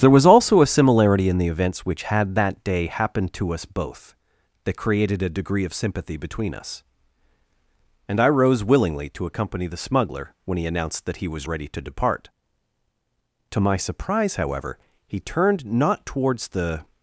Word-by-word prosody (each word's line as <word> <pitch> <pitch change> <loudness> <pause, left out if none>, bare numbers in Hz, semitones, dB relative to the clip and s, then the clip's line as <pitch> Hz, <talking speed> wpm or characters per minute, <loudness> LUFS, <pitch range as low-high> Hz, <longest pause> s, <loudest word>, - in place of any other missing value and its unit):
There 135 +1 +9
was 140 - +6
also 215 -3 +9
a 140 - +2
similarity 105 -9 +5
in 90 - 0
the 90 -1 +1
events 90 +2 -3
which - - -5
had 105 -2 0
that 100 -2 0
day 90 -4 -1
happened 105 -2 -3
to 90 -4 -4
us 80 - -8
both, - - -9 0.5
that - - -4
created 105 -2 -1
a 95 - -1
degree 95 +3 -3
of 90 -3 -6
sympathy 90 -6 -5
between - - -7
us; - - -11 1.3
and 100 +2 -2
I 115 - +6
rose 130 -5 +4
willingly 90 - +2
to - - -7
accompany 90 - -5
the 85 0 -11
smuggler, - - -2
when 95 -1 -4
he 85 - -4
announced 80 -1 -4
that - - -6
he - - -6
was 80 -2 -8
ready 80 -3 -6
to - - -10
depart. - - -3 1.2
To - - -2
my 100 0 +2
surprise, 200 - -3
however, 70 0 -5 0.3
he 100 - -7
turned 185 - 0
not 120 +8 0
towards 130 -4 -2
the 85 -4 -5
100 Hz, 175 wpm, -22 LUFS, 85-125 Hz, 1.3 s, There